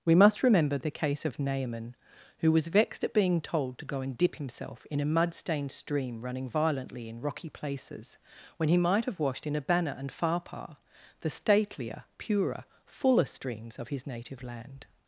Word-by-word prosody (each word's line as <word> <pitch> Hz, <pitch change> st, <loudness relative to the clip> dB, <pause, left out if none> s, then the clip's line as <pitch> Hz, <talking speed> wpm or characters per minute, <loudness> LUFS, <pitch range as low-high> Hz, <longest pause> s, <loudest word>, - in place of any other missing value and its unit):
We 165 Hz, -1 st, +6 dB
must 205 Hz, +3 st, +9 dB
remember 160 Hz, -, +5 dB
the 155 Hz, -, -2 dB
case 150 Hz, 0 st, -2 dB
of 150 Hz, -, -2 dB
Naaman, 125 Hz, -4 st, -3 dB, 0.4 s
who 160 Hz, -, +5 dB
was 160 Hz, 0 st, +3 dB
vexed 210 Hz, +6 st, +3 dB
at -, -, -1 dB
being 185 Hz, -5 st, +4 dB
told 140 Hz, -6 st, -2 dB
to -, -, -10 dB
go 135 Hz, -2 st, -4 dB
and 130 Hz, -2 st, -5 dB
dip 180 Hz, -, +2 dB
himself 135 Hz, -6 st, -9 dB
in 145 Hz, -, -1 dB
a 145 Hz, -, 0 dB
mud 165 Hz, +3 st, +2 dB
stained 145 Hz, -5 st, -3 dB
stream 130 Hz, -7 st, -3 dB
running 125 Hz, +1 st, -5 dB
violently 130 Hz, -5 st, -1 dB
in 115 Hz, +1 st, -10 dB
rocky 150 Hz, +3 st, -5 dB
places, 140 Hz, -3 st, -8 dB, 0.4 s
when 160 Hz, -2 st, 0 dB
he 175 Hz, -, +6 dB
might 185 Hz, +6 st, +3 dB
have 235 Hz, -9 st, -4 dB
washed 140 Hz, -2 st, -1 dB
in 150 Hz, 0 st, -1 dB
Abana 160 Hz, 0 st, +1 dB
and 135 Hz, 0 st, -6 dB
Pharpar, 165 Hz, -1 st, -3 dB, 0.4 s
the 160 Hz, -, -2 dB
statelier, 205 Hz, -, +1 dB
purer, 205 Hz, -3 st, -1 dB, 0.2 s
fuller 260 Hz, -, +3 dB
streams 115 Hz, -4 st, -7 dB
of 120 Hz, -, -8 dB
his 140 Hz, -2 st, -5 dB
native 125 Hz, 0 st, -8 dB
land. 125 Hz, +2 st, -11 dB
145 Hz, 185 wpm, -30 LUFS, 130-170 Hz, 0.4 s, must